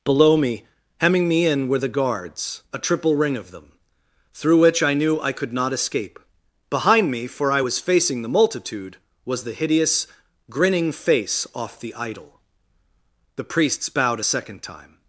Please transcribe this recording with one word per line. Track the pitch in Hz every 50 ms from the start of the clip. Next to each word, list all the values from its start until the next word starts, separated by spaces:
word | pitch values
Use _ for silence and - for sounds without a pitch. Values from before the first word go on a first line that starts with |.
| _
Below | 139 135 139 151 156 160
me, | 156 143 123 117 107 - _ _ _ _ _ _
hemming | _ 165 175 185 180 175
me | 170 165 165 175
in, | 165 147 139 135
were | 127 135 131
the | 135
guards; | 127 107 139 135 127 113 98 90 85 76 - - - - - _ _ -
a | 131
triple | - - 175 156 - 160 151
ring | 143 151 147 135
of | 113 95 90
them, | 90 85 73 71 _ _ _ _ _ _ _ _ _ _ _ _ _
through | - - 156 165
which | 165 165 165 165 -
I | 160 143 143
knew | 143 151 156 156 151
I | - 135
could | 123 - 143 117
not | 117 127 127 131 131
escape. | 120 - - - 131 104 92 _ - _ _ _ _ _ _ _ _ _ _
Behind | 143 131 113 180 220 226 208 151
me, | 123 117 120
for | 127 - - 147 139
I | 139 139
was | 131 123 113 -
facing | - 180 180 175 170 - 135 120
the | 113
multitude, | 113 139 202 226 214 - 123 - - 110 101 95 95 - _ _ _ _ _ _
was | 123 127 120 110
the | 117 110
hideous, | - 156 156 156 160 160 151 - - - _ - _ _ _ _ _ _ -
grinning | - 135 175 190 190 175 165 160
face | - - - 180 156 120 101 - - - - - -
off | 131 117 110 - -
the | - 113 -
idol. | 117 117 113 107 90 78 73 _ _ _ _ _ _ _ _ _ _ _ _ _ _ _ _ _ _ _ _ _
The | - 117
priests | - - 165 160 131 - - - -
bowed | _ 147 131 123 117 110
a |
second | 107 - - 127 - - 101 92 -
time. | - 87 76 73 73 80 _ _